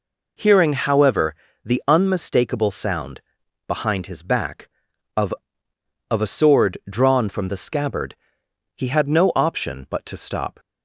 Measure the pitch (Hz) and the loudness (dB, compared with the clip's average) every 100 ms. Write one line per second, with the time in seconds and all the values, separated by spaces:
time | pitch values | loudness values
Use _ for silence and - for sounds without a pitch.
0 | _ _ _ _ 208 196 160 135 - 143 | _ _ _ _ 4 6 4 0 0 4
1 | 143 95 78 - _ _ 104 123 - 160 | 4 2 -2 -4 _ _ -2 -2 2 2
2 | 190 185 - 127 120 113 107 - 104 85 | 2 0 0 0 0 0 -2 -2 -4 -4
3 | 69 65 _ _ _ _ - 90 113 98 | -6 -14 _ _ _ _ -8 -4 -2 -4
4 | 90 87 90 123 73 - - _ _ _ | -6 -12 -2 -2 -2 -10 -20 _ _ _
5 | _ - 101 - _ _ _ _ _ _ | _ -4 -4 -6 _ _ _ _ _ _
6 | _ 110 104 - 156 135 104 - - 95 | _ -4 -2 2 4 4 2 -2 -12 0
7 | 131 131 107 - 95 95 - 143 143 85 | 2 2 -2 -4 -6 -6 -4 -4 -4 -6
8 | 69 - _ _ _ _ _ _ 123 151 | -8 -12 _ _ _ _ _ _ -2 -2
9 | 143 156 185 - 156 - - 65 67 - | 0 2 2 2 -2 -2 -8 -8 -6 -8
10 | - 95 - 90 65 _ _ _ | -6 -10 -6 -4 -6 _ _ _